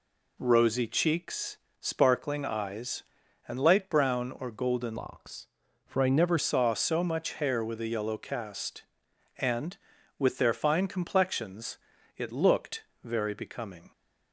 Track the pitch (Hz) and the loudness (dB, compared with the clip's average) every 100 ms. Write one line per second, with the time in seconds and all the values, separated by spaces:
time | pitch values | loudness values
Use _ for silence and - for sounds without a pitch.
0 | _ _ _ _ 123 117 117 113 113 - | _ _ _ _ 4 6 6 2 -2 0
1 | 160 165 - - - - _ _ - - | 0 0 -4 -10 -10 -12 _ _ -10 4
2 | 131 123 - 147 135 110 101 104 123 - | 4 4 0 -4 -2 -2 -4 -6 -8 -10
3 | _ _ _ _ - 123 147 196 - 151 | _ _ _ _ -10 2 4 4 4 2
4 | 135 123 123 - 127 110 127 123 117 110 | 2 0 -4 -6 -10 -4 -2 0 -2 -6
5 | - - - - - _ _ _ _ 139 | -10 -14 -16 -18 -18 _ _ _ _ 0
6 | 131 139 170 170 - 139 120 110 - 165 | 2 4 4 2 2 2 2 2 0 0
7 | 175 160 - - 143 123 113 113 113 113 | 0 -2 -6 -4 0 0 -2 -4 -2 -2
8 | 107 110 - 131 107 101 - - _ _ | -2 -4 -4 -6 -6 -8 -10 -12 _ _
9 | _ _ _ - 131 120 156 - _ _ | _ _ _ -4 -2 -2 -6 -12 _ _
10 | _ _ 135 - 123 113 151 165 190 185 | _ _ 0 4 2 2 0 2 0 -4
11 | 175 190 185 - 101 98 - - _ _ | 0 2 2 -2 -8 -10 -12 -14 _ _
12 | _ - 117 123 180 107 - - _ _ | _ -8 -6 2 4 2 -2 -14 _ _
13 | 117 113 107 104 104 - 107 87 90 _ | -4 -2 -2 -4 -8 -8 -8 -10 -18 _
14 | _ _ _ | _ _ _